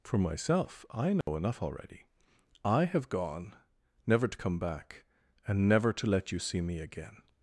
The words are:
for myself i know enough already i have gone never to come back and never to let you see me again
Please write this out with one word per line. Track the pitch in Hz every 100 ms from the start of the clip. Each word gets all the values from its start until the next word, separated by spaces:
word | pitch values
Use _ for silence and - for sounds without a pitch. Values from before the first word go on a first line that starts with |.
for | - 107
myself | 87 80 - 180 - - -
i | - 156
know | 202 -
enough | 78 98 -
already | 76 65 - - _ _ _ _ _ _
i | 101 120
have | 170 175 131
gone | 95 85 78 101 - _ _ _ _ -
never | 117 120
to | -
come | 95 87
back | 87 76 - - _ _ _ _ -
and | 98 98
never | 107 113
to | 104 113
let | 95 -
you | 90
see | - 92
me | 85 85
again | 78 - 78 - _ _